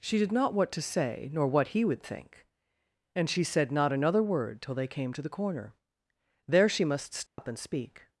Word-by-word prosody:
She 220 - +1
did 210 -1 +2
not 250 -1 +2
what 190 -3 +2
to 165 - -4
say, 140 -5 -2
nor 155 -2 +1
what 140 +1 +3
he 220 +2 +2
would - - 0
think; - - -13 0.7
and 170 -3 0
she 175 - +2
said 150 -3 +1
not 145 -1 +3
another 160 +10 +4
word 165 - -2
till 135 +2 -7
they 130 0 -3
came 130 -2 -5
to 135 - -7
the 155 - -6
corner. 145 - -5 0.7
There 185 +5 +7
she 200 -2 +2
must 145 -4 -2
stop - - -9
and - - -7
speak. - - -8
155 Hz, 210 wpm, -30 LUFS, 140-195 Hz, 0.7 s, There